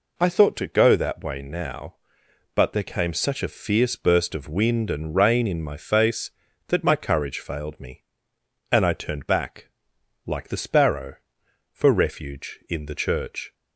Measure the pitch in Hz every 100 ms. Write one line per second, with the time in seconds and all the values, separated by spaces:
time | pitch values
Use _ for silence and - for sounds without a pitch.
0 | _ _ 180 - 196 - 90 - 127 98
1 | 76 - 82 69 69 82 73 - 87 _
2 | _ _ _ _ _ - 92 104 - 104
3 | 87 82 - 135 85 - - 107 120 -
4 | 90 87 - 78 71 82 113 117 107 76
5 | 78 85 104 120 113 85 76 73 - 110
6 | 113 - - _ _ _ - 175 156 -
7 | - 82 71 - - 73 76 - 65 -
8 | _ _ _ _ _ _ _ 117 92 85
9 | - 73 76 92 73 - _ _ _ _
10 | _ _ - 73 - 101 - 151 135 73
11 | 67 - _ _ _ _ _ _ 143 104
12 | 80 - 71 69 - - _ 80 73 76
13 | - 80 65 - - _ _